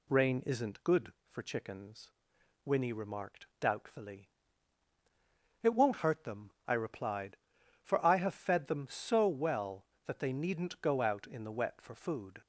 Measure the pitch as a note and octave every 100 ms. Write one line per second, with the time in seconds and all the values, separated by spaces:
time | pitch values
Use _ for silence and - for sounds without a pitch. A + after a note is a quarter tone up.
0 | _ C3+ C3 B2+ - A#2+ A2+ - - F3
1 | G#2 _ _ - - A#2+ - G2 G2 A2
2 | - _ _ _ _ _ - C#3 B2 A2
3 | G#2 G2+ G2 - - _ B2+ G#2 - -
4 | G2+ G2 - _ _ _ _ _ _ _
5 | _ _ _ _ _ _ A3+ A#3 C#4 -
6 | D#3+ D#3 - G#2 G#2 _ - A#2+ A2 -
7 | A#2+ G2+ G2 - _ _ _ _ - G3
8 | E3+ F#3 F#3 - - F3 C#3+ D3 C3+ -
9 | - A3+ G#3 C3+ D#3+ B2 G2+ F#2+ _ _
10 | - - C#3 C3 E3+ F3 F3 - D#3+ C3+
11 | A2+ G2+ - B2 G#2+ A2 A#2 - - A2+
12 | - C#3+ F#2+ -